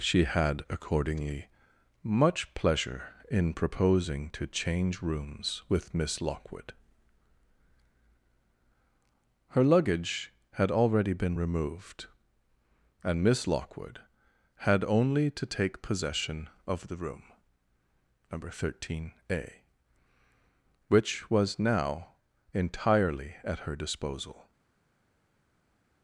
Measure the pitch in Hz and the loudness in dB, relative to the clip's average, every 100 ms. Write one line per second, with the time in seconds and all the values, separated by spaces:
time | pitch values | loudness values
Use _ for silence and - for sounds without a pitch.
0 | - 95 80 87 76 73 - 85 - 78 | 4 4 4 2 2 0 -6 -10 -2 0
1 | 76 78 73 71 - _ _ _ _ _ | 0 -2 -4 -8 -12 _ _ _ _ _
2 | 117 107 156 175 - - 87 78 - 64 | 0 4 4 2 -8 0 2 2 -2 -8
3 | - - - 104 85 - 82 - 92 92 | -14 -18 -2 0 0 0 -4 2 4 4
4 | 87 71 73 - 73 - - 85 92 90 | 2 -6 -6 -8 -6 -4 -2 0 0 -2
5 | 85 76 71 71 - - - 90 - 82 | -4 -4 -6 -10 -8 -10 -2 -2 0 -4
6 | 76 - 80 69 - - - - _ _ | -2 -2 -4 -6 -12 -16 -16 -20 _ _
7 | _ _ _ _ _ _ _ _ _ _ | _ _ _ _ _ _ _ _ _ _
8 | _ _ _ _ _ _ _ _ _ _ | _ _ _ _ _ _ _ _ _ _
9 | _ _ _ _ _ 131 135 175 147 85 | _ _ _ _ _ 4 6 6 4 0
10 | 85 - - _ _ - 98 101 117 110 | -2 -6 -10 _ _ 0 2 4 4 4
11 | 101 92 92 87 85 85 76 85 - - | 2 0 0 0 0 0 -2 -6 -16 -18
12 | - _ _ _ _ _ _ _ _ _ | -20 _ _ _ _ _ _ _ _ _
13 | 92 85 101 123 - 73 - - - - | -2 2 4 2 0 -2 -4 -14 -14 -16
14 | - _ _ _ _ _ - 101 95 107 | -20 _ _ _ _ _ 2 2 4 4
15 | 131 143 147 - - - 95 - - 98 | 4 2 0 -2 -8 -2 -2 -2 -6 -4
16 | 80 73 - 78 80 _ - 90 - 87 | -2 -4 -6 -8 -10 _ -6 -6 -6 -8
17 | 82 - - _ _ _ _ _ _ _ | -8 -10 -18 _ _ _ _ _ _ _
18 | _ _ _ 82 85 - 80 - - 80 | _ _ _ -10 -10 -6 -6 -6 -8 -6
19 | 80 _ - 87 - - _ _ _ _ | -8 _ -6 -4 -4 -18 _ _ _ _
20 | _ _ _ _ _ _ _ _ _ 104 | _ _ _ _ _ _ _ _ _ 4
21 | - - - 110 101 - 110 107 71 76 | 4 -8 0 2 2 0 2 2 0 -4
22 | 92 _ _ _ _ 101 90 - 113 107 | -12 _ _ _ _ -2 -2 0 4 4
23 | 92 69 71 - - 85 - 76 78 - | 4 -2 -10 -10 -8 -6 -6 -8 -8 -6
24 | 73 67 - - - _ _ _ _ _ | -6 -8 -12 -16 -20 _ _ _ _ _
25 | _ _ _ _ _ _ _ _ _ _ | _ _ _ _ _ _ _ _ _ _